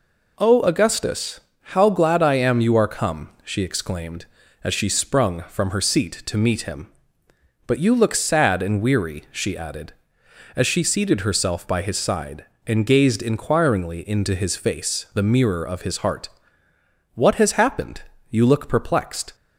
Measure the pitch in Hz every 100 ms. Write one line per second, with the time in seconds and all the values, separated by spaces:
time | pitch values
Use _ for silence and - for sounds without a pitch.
0 | _ _ _ _ 214 247 180 160 220 -
1 | - - - - _ _ - 185 214 180
2 | 160 170 156 135 127 120 117 113 107 -
3 | 101 78 73 _ - - 90 - - 87
4 | 82 85 - _ _ _ - - 101 -
5 | - 143 110 85 - - 95 98 - 160
6 | 85 - - 107 117 107 - 71 - _
7 | _ _ _ _ _ _ - 120 185 247
8 | 208 - - 156 127 90 95 104 117 135
9 | 82 76 - - 101 82 80 78 78 _
10 | _ _ _ - - - 127 180 165 202
11 | 202 131 101 95 95 87 - 90 92 92
12 | - 92 71 76 - _ - 110 107 135
13 | 139 110 113 110 - 156 160 101 87 85
14 | 90 104 98 90 90 - - 76 - -
15 | - 107 101 127 120 87 67 90 98 -
16 | 101 80 - _ _ _ _ _ _ _
17 | _ - 156 - 208 - 240 - 64 -
18 | - - _ 110 120 143 - 117 - 170
19 | - - - - _